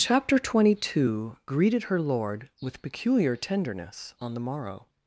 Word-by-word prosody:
Chapter 265 +2 +4
twenty 210 - +3
two 110 -2 -2
greeted 210 - +1
her 185 - +2
lord 120 -4 -3
with 130 -1 -9
peculiar 190 - +1
tenderness 105 - -5
on 120 -1 -7
the - - -6
morrow. 120 -6 -8
140 Hz, 140 wpm, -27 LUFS, -, -, Chapter